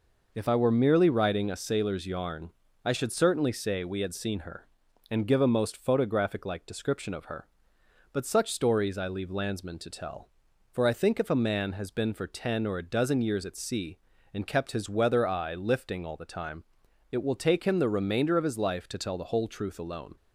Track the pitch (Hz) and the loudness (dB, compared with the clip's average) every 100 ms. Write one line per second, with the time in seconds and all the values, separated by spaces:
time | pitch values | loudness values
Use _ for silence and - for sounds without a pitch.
0 | _ _ _ 110 107 120 120 117 135 165 | _ _ _ -4 0 4 4 6 6 8
1 | 180 113 107 101 101 92 - 110 104 95 | 6 6 4 2 0 -4 0 0 2 -2
2 | 90 90 87 80 82 _ _ _ - 127 | -2 -4 -4 -6 -10 _ _ _ -4 -2
3 | 120 - 170 151 139 - 110 95 90 98 | -2 2 2 4 0 0 -2 -2 -2 -2
4 | 98 - 113 101 - - _ _ _ _ | -4 -4 -4 -4 -6 -14 _ _ _ _
5 | _ 113 107 135 135 113 107 - - 131 | _ -2 2 4 6 4 0 -2 0 2
6 | 120 107 101 - 98 87 - - - 139 | 2 0 0 -4 -6 -8 -10 -6 -4 -2
7 | - 82 - 80 - _ _ _ _ _ | -4 -8 -8 -12 -12 _ _ _ _ _
8 | _ 139 131 220 220 - 123 110 101 95 | _ -8 0 0 0 0 2 4 2 -2
9 | 92 95 90 95 101 95 90 85 - - | -4 -4 -4 -2 -2 -4 -8 -12 -12 -12
10 | 85 - - _ _ _ _ - 120 120 | -10 -12 -18 _ _ _ _ 0 2 4
11 | 202 226 202 143 113 104 98 95 98 - | 0 2 0 2 4 2 0 -4 -6 -2
12 | 110 104 92 - 123 113 110 90 85 113 | -2 -2 -8 -6 -4 -2 -2 -4 -2 -2
13 | 127 139 113 101 90 - - 113 82 - | 2 2 2 0 -4 -10 -6 -6 -6 -12
14 | _ _ _ 101 101 135 131 117 104 104 | _ _ _ -8 0 -2 0 -6 -2 0
15 | 117 120 101 92 80 87 101 127 - 92 | 2 2 2 -2 -4 -6 -2 -2 -2 -8
16 | 85 76 82 90 78 80 - _ _ _ | -6 -10 -10 -8 -8 -10 -16 _ _ _
17 | _ 123 139 131 160 175 196 190 123 104 | _ -2 -2 0 2 2 2 2 2 2
18 | 98 110 151 170 156 110 101 90 - 98 | 2 2 2 2 0 0 -2 -2 -8 -8
19 | 104 92 85 - 76 - 101 - 85 85 | -6 -6 -2 -2 -2 -4 -6 -6 -10 -8
20 | 57 - _ | -12 -18 _